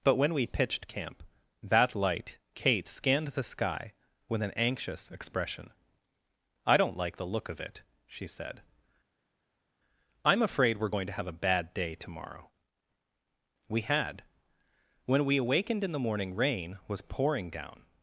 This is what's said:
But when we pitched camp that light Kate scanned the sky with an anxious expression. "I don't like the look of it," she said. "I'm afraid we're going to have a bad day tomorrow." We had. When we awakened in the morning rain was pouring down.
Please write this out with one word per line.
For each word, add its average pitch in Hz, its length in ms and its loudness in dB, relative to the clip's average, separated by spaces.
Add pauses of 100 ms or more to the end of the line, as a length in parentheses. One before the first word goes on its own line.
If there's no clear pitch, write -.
But 135 120 6
when 143 180 2
we 131 140 0
pitched - 400 -2
camp 82 360 -10 (380)
that 110 320 4
light 95 460 0 (160)
Kate 117 340 2
scanned 143 400 0
the 135 160 -4
sky - 480 -4 (380)
with 110 120 0
an 101 140 -2
anxious 117 560 -4
expression. - 600 -6 (920)
"I 127 120 8
don't 131 180 2
like 87 220 -4
the 90 100 -4
look 104 240 -4
of 80 100 -8
it," - 220 -10 (240)
she - 220 -10
said. - 340 -8 (1600)
"I'm 196 200 6
afraid 123 360 4
we're 104 180 0
going 95 120 0
to 98 60 -6
have 90 160 -4
a 82 140 -8
bad 90 320 2
day 85 200 -2
tomorrow." - 560 -12 (1200)
We 110 120 2
had. 123 420 -2 (840)
When 139 200 4
we 139 120 4
awakened 165 460 2
in 175 80 -2
the 139 140 0
morning 101 280 0
rain 95 540 -2
was 101 140 -4
pouring 131 500 -2
down. - 340 -12 (180)